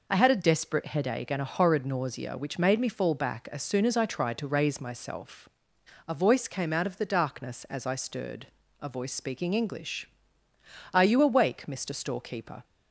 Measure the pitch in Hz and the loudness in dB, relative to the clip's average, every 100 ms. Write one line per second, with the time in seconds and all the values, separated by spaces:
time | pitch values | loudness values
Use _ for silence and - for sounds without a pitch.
0 | _ 190 254 240 170 160 - 151 - 151 | _ 4 6 6 4 2 0 -4 -2 -4
1 | 131 120 123 139 135 - 180 151 131 131 | -2 -4 -4 -4 -4 4 4 4 0 -4
2 | 127 123 123 127 143 - 175 214 247 - | -4 -6 -8 -6 -6 2 2 4 0 0
3 | 185 151 127 120 - - - 202 226 233 | 0 2 -2 -4 -10 -10 -2 2 2 2
4 | 220 - 123 117 139 143 147 139 123 123 | -2 0 -2 -2 -2 2 2 0 -8 -10
5 | - 90 - - - _ _ _ _ - | -10 -10 -10 -20 -20 _ _ _ _ -18
6 | - 143 190 254 - - 165 160 185 180 | -8 2 4 4 2 -4 0 0 -2 -4
7 | 208 190 151 - 123 120 - 139 127 131 | 0 2 0 -2 -10 -10 -8 -6 -4 -4
8 | - 131 123 117 127 _ _ _ 143 123 | -6 -6 -8 -10 -16 _ _ _ -8 -6
9 | 131 - 135 127 175 208 220 - 160 - | -8 -6 -8 -4 -2 0 -2 -6 -8 -10
10 | - _ _ _ _ _ - - - 180 | -12 _ _ _ _ _ -20 -20 0 4
11 | 190 247 294 247 156 - - 131 - 143 | 6 6 6 6 4 0 -8 -8 -8 -8
12 | - 120 - 117 - 104 - _ _ | -4 -6 -6 -10 -10 -16 -16 _ _